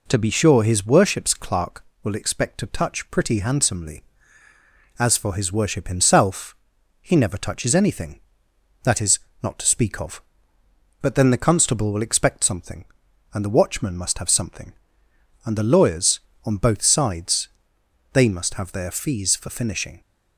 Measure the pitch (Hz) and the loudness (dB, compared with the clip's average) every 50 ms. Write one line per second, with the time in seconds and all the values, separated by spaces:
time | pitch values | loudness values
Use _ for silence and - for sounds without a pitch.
0 | _ - - 113 101 107 - - - 160 139 117 107 113 117 101 95 107 131 175 | _ 0 0 0 0 0 -2 4 6 6 6 6 4 2 0 0 2 4 4 4
1 | 208 - - - - - - - - - 101 90 87 - _ - _ _ _ _ | 6 4 0 -4 -4 -4 -4 -4 -4 -4 -2 -2 -2 -4 _ -20 _ _ _ _
2 | _ 110 101 107 - - - - 120 - _ - 117 98 - - 170 - - - | _ -6 -6 -4 -6 -6 -4 -4 -4 -6 _ -12 -10 -8 -4 -4 -4 -4 -4 -10
3 | - _ - 185 - - 123 104 92 120 139 143 - - 98 90 82 76 78 - | -12 _ -4 -4 0 0 -2 -2 0 -2 0 0 0 0 -2 -4 -8 -10 -14 -16
4 | _ _ _ _ _ _ _ _ _ - _ _ _ _ _ _ _ _ _ - | _ _ _ _ _ _ _ _ _ -20 _ _ _ _ _ _ _ _ _ -2
5 | 123 120 - - - 104 87 107 101 90 98 107 107 98 - 92 - - 92 90 | 0 2 2 0 -2 -4 -4 -2 -4 -2 0 -2 -2 -2 -4 -6 -6 -6 -2 2
6 | - - - 165 113 95 - - - - - _ _ _ _ _ _ _ _ _ | 4 6 6 6 6 4 -2 -8 -16 -18 -20 _ _ _ _ _ _ _ _ _
7 | _ - 185 151 120 92 - - - - 82 - - 123 143 180 208 175 - - | _ 2 4 4 4 2 0 -6 -6 -8 -8 -4 -2 0 2 2 2 2 0 -4
8 | 85 73 76 - _ _ _ _ _ _ _ _ _ _ _ _ - 127 110 - | -10 -12 -12 -20 _ _ _ _ _ _ _ _ _ _ _ _ 0 0 0 0
9 | 107 95 - - - _ _ - - 98 - - - - - - 123 98 - - | 2 0 0 -2 -2 _ _ -8 -8 -8 -8 -4 -2 -2 0 0 0 -2 -2 -8
10 | 80 82 - - _ _ _ _ _ _ _ _ _ _ _ _ _ _ _ _ | -10 -10 -12 -18 _ _ _ _ _ _ _ _ _ _ _ _ _ _ _ _
11 | - 139 - 143 135 131 123 120 - - 170 170 - - 127 101 107 104 101 104 | -4 -2 2 4 4 4 4 4 2 2 2 2 2 0 0 -2 -2 -2 -2 -4
12 | 117 113 - - - 135 - _ - - 101 87 - - 87 82 80 _ _ _ | -4 -2 -2 0 0 0 0 _ -2 -2 -2 -4 -10 -14 -16 -16 -18 _ _ _
13 | _ _ _ _ _ _ - 107 101 101 104 143 147 - - - - 98 87 87 | _ _ _ _ _ _ -6 -4 -4 2 4 4 4 2 0 -6 -6 -6 -6 -6
14 | 87 - - - 85 - - - 92 80 - - 80 - - _ _ _ _ _ | -6 -6 -6 -6 0 0 0 0 0 -6 -10 -16 -20 -20 -20 _ _ _ _ _
15 | _ _ _ _ _ _ _ _ _ - 110 104 104 110 147 190 170 113 82 82 | _ _ _ _ _ _ _ _ _ -4 -2 -2 2 4 4 6 4 4 2 0
16 | - - - - _ _ _ _ _ 117 107 92 - 120 107 - - - - 160 | -2 -2 -2 -2 _ _ _ _ _ -6 -4 0 2 0 0 2 0 0 2 2
17 | 143 110 90 82 87 - - - - - _ _ _ _ _ _ _ _ _ _ | 0 -2 -4 -6 -6 -4 -4 -4 -4 -8 _ _ _ _ _ _ _ _ _ _
18 | _ _ _ 135 127 110 95 87 - - - - 95 - - 98 90 87 - - | _ _ _ 4 4 4 2 -2 -6 -6 -6 -6 -10 -8 -8 -8 -8 -8 -8 -6
19 | - 160 139 104 98 90 - - - - - - 123 110 90 - - - - - | -6 -6 -6 -4 -2 -2 -2 -2 -4 -14 -8 -6 -6 -4 -4 -6 -8 -10 -12 -20
20 | _ _ _ _ _ _ _ | _ _ _ _ _ _ _